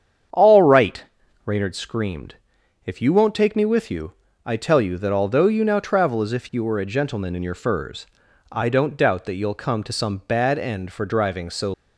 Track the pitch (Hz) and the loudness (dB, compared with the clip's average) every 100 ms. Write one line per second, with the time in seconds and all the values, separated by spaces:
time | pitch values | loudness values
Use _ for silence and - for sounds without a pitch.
0 | _ _ _ - 208 208 160 135 98 - | _ _ _ 4 8 8 8 6 4 -4
1 | - _ _ _ - 104 101 - - 117 | -20 _ _ _ -6 -2 -2 -6 -8 -4
2 | 104 80 52 - _ _ _ _ - - | -4 -6 -12 -20 _ _ _ _ -12 -2
3 | 120 190 220 214 214 214 214 226 - 85 | 2 2 2 2 0 0 0 -2 -2 -8
4 | 78 _ _ _ - 113 - 156 98 90 | -8 _ _ _ -8 -6 2 2 2 -2
5 | 98 101 101 131 185 220 214 208 - 196 | -2 0 0 2 2 2 0 -2 0 0
6 | 170 113 107 120 - 120 113 107 98 120 | 0 0 -2 -4 -4 -4 -2 -4 -2 -4
7 | 143 104 92 90 90 87 127 92 67 - | -4 -4 -4 -4 -6 -4 -2 -2 -6 -14
8 | - _ _ _ _ 117 120 131 147 143 | -20 _ _ _ _ -4 0 0 -2 0
9 | 139 92 - 95 104 - - 113 98 - | 0 0 -6 -6 -6 -4 -4 -4 -4 -6
10 | 110 98 - 117 127 147 131 101 92 - | -4 -6 -4 -2 0 -2 -4 -8 -10 -8
11 | 98 113 101 92 85 - 104 95 _ | -4 0 -2 -4 -10 -8 -8 -8 _